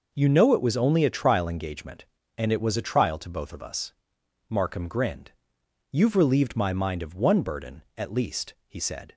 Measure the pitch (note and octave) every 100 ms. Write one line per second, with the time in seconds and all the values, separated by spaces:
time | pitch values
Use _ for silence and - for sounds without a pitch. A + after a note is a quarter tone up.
0 | _ - C#3+ D3 B3 B3+ B2 A#2+ C3 D#3+
1 | C#3+ - C3+ G2+ E2+ E2+ D#2 D2+ - -
2 | - _ _ - A2 A2 A2 G#2 G2+ D3
3 | G2 D#2+ F2+ E2+ D2 C#2+ A#1+ - - _
4 | _ _ _ _ _ G#2+ F2+ F2+ F2 A2+
5 | A#2+ C2+ - _ _ _ _ _ _ C#3
6 | A3+ G3+ C#3+ C3+ C3+ A2+ G2 F#2+ F#2+ F2+
7 | D#2+ F2+ B2+ G#3 A2+ D2 B1+ C#2+ _ -
8 | G2+ A2+ A#2+ - - _ _ F2+ - C2+
9 | -